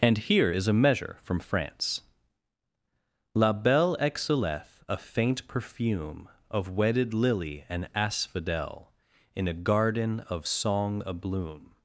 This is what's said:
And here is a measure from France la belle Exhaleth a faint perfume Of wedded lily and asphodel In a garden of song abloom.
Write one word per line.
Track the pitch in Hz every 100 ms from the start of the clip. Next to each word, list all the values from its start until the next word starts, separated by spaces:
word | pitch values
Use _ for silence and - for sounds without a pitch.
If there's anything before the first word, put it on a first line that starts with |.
And | 120 107
here | - 208 104
is | 90 101
a |
measure | 107 143 - - -
from | - 90
France | - 95 73 - - - _ _ _ _ _ _ _ _ _ _ _ _ _
la | 110 110
belle | 104 117 143 175 175
Exhaleth | 147 - - 147 90 73 - _ -
a | 98
faint | - - 117 127 -
perfume | 127 - - 117 101 78 78 82 _ _
Of | 107 95
wedded | 92 107 120 120
lily | 110 127 107 80 73 -
and | 87 85
asphodel | 104 107 - - 92 82 82 71 71 - _ _ _ _
In | - 92
a |
garden | 85 87 104 113 113 113 110
of | - 87 -
song | - 110 101 101 104 95
abloom. | 87 95 95 85 76 - _